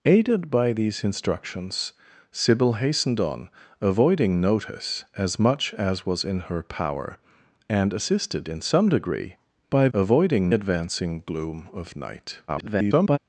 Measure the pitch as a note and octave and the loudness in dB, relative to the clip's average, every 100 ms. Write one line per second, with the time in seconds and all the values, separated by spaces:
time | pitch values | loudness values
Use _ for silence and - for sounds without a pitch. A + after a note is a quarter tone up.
0 | D3 G3+ A3+ A3 D#3+ B2 A#2+ A2 G#2+ - | 6 6 4 0 0 0 2 2 0 0
1 | G#2 F#2 - E2+ - F#2 F#2 - - _ | -4 -2 -2 -4 -6 -10 -8 -8 -8 _
2 | _ - _ - - A#2 B2+ G#2+ C3+ D3+ | _ -20 _ -2 2 4 2 0 -2 -2
3 | C3+ A2+ E2 B1 - - - _ G2+ G2 | -2 0 -2 -4 -12 -20 -20 _ 0 4
4 | C#3+ F#3 G#2 F2+ F#2 G#2+ - - - - | 4 4 2 2 2 0 -2 -10 -10 -10
5 | - - F#2+ - A2 C#3+ - - F#2+ F#2+ | -10 -4 -4 2 0 2 -6 -4 -4 -2
6 | - F2+ F#2 F#2 F2 E2+ - - D#2+ C#2+ | -4 -4 -4 -6 -4 -8 -6 -6 -4 -4
7 | - - _ _ _ _ - G#2 G2 G2+ | -8 -14 _ _ _ _ 0 2 2 0
8 | - G3+ - - D#2 D#2+ - D#3+ G#3+ C3 | -2 -2 0 -6 -6 -8 0 2 4 2
9 | F2 A#1+ G1+ - _ _ _ C#3 C3+ A2 | 0 -4 -6 -14 _ _ _ 2 4 2
10 | G2 B2+ F#3 A#2+ F2+ A2 G2 F2 E2+ - | 4 4 4 2 2 2 0 -2 -2 -4
11 | F2 E2 - D#2+ D#2+ D#2+ E2 - E2+ C#2+ | -4 -6 -6 -6 -6 -8 -12 -12 -12 -10
12 | A1+ - - - - C#2+ G2+ G#2 G2+ D3 | -12 -12 -16 -16 -8 -8 -2 0 2 4
13 | F#3+ C#3+ | 4 2